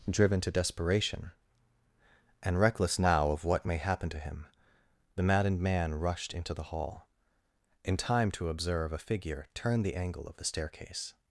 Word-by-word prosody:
Driven 100 0 +5
to - - -1
desperation, 90 +2 +1 1.1
and 90 -1 0
reckless 105 -5 +4
now 85 -5 +5
of 75 +2 -4
what 90 +2 +2
may 85 -2 0
happen 90 -1 -1
to 75 -1 -8
him, 75 0 -10 0.7
the 95 - -1
maddened 95 -1 +4
man 90 -4 +1
rushed 85 +3 -2
into 85 -2 -5
the - - -8
hall, - - -7 0.8
in 95 0 +1
time 120 0 +3
to 90 -2 -4
observe 80 0 -1
a 80 - -4
figure 80 -6 -5
turn 120 -1 +1
the 95 -2 -2
angle 90 -1 -5
of - - -14
the - - -14
staircase. 80 -1 -5
90 Hz, 165 wpm, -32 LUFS, 80-95 Hz, 1.1 s, Driven